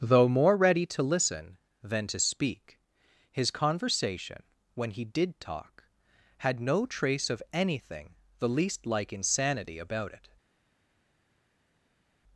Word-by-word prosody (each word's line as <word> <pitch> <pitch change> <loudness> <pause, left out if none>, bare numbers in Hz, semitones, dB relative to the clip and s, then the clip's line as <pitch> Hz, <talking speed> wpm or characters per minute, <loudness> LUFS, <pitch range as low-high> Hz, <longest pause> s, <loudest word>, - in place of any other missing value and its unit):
Though 125 +1 +8
more 145 +11 +6
ready 180 -2 +5
to 145 - +2
listen 95 - 0 0.2
than 110 0 -3
to - - -4
speak, - - -1 0.5
his 125 -2 +1
conversation, 155 - -1 0.3
when 120 -1 -4
he 115 +3 -8
did 165 +10 -2
talk, - - -11 0.5
had 130 -2 -1
no 140 - +1
trace 140 - -1
of 120 - -4
anything 150 - -3 0.2
the 120 - 0
least 160 +4 -1
like 110 -1 -2
insanity 105 -2 0
about 95 +3 -6
it. - - -22
125 Hz, 120 wpm, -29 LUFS, 110-160 Hz, 0.5 s, Though